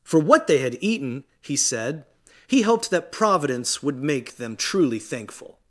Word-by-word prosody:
For 165 - +3
what 315 - +5
they - - +5
had 125 -2 -4
eaten, 140 - -3 0.2
he 145 - -6
said, 140 +1 0 0.4
he 260 -2 +4
hoped 230 +1 +1
that 180 -2 -1
Providence 145 - 0
would 135 -1 -4
make 140 -5 -3
them 115 -3 -10
truly 125 - 0
thankful. - - -12
145 Hz, 170 wpm, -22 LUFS, 125-195 Hz, 0.4 s, what